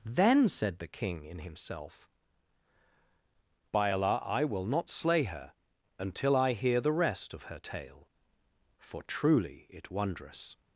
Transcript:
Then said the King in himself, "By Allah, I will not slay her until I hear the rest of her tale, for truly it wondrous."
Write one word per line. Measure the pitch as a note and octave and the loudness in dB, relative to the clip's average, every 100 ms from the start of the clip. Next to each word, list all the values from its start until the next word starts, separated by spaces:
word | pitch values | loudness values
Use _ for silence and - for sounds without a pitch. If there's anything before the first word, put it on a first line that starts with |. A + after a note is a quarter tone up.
Then | A2 B2+ G#3 C#4 B3 | -2 4 6 8 6
said | - G#2 F2 | 4 -2 -2
the | E2 | -12
King | - G#2 E2+ | -4 -4 -2
in | D2+ D#2+ | -6 -10
himself, | E2 E2 - E2 D2 - - _ _ _ _ _ _ _ _ _ _ _ _ _ _ _ _ | -10 -10 -10 -8 -10 -16 -20 _ _ _ _ _ _ _ _ _ _ _ _ _ _ _ _
"By | G#2 G#2 | 2 2
Allah, | F#2+ F#2+ A#2 | 2 2 0
I | G2 A2 | 0 -2
will | D3 G2 | 0 -2
not | F#2+ C#3+ - | 0 -2 -4
slay | - D#3+ E3+ | -4 0 2
her | A2+ D2+ C2+ _ _ _ _ - | 0 -6 -12 _ _ _ _ -8
until | F#2+ F2+ C#3 | -6 -2 2
I | C3+ C3 | 4 4
hear | A2 B2+ A#2+ | 2 2 2
the | C3+ | 2
rest | D#3 D#3+ F#2 - | 2 0 -2 -8
of | - | -12
her | - D#2+ | -12 -12
tale, | - F2 C2+ C#2+ - _ _ _ _ _ _ _ | -8 -8 -10 -16 -20 _ _ _ _ _ _ _
for | - D#2+ | -12 -12
truly | - - D3+ C#3+ D#2 C#2 - | -8 0 4 4 4 -10 -18
it | F2 - | -16 -6
wondrous." | F#2+ G2+ E2 C#2+ - - - _ | -2 -2 -4 -10 -14 -14 -16 _